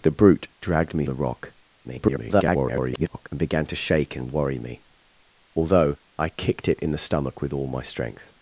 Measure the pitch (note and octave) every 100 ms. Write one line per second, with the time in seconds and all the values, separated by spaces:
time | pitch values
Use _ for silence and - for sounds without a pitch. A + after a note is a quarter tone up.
0 | - C#2+ G#2 E2 - _ - D#2+ E2 D#2+
1 | C#2 C2 C2+ A#1+ - - _ _ - B1
2 | - - A1+ G2 F2+ E2+ B1+ B1+ C2 B1
3 | D#2+ - - D2 D#2+ D#2 D2+ - - D#2+
4 | C#2 C2 B1+ D2 C#2 C2 A#1 A#1+ _ _
5 | _ _ _ _ _ D#2+ E2 F#2 D2+ D2
6 | _ - D#2+ - - - - - D#2+ D2+
7 | - D#2+ C2+ - C#2+ C#2 C2+ B1+ - -
8 | A#1 G1+ - _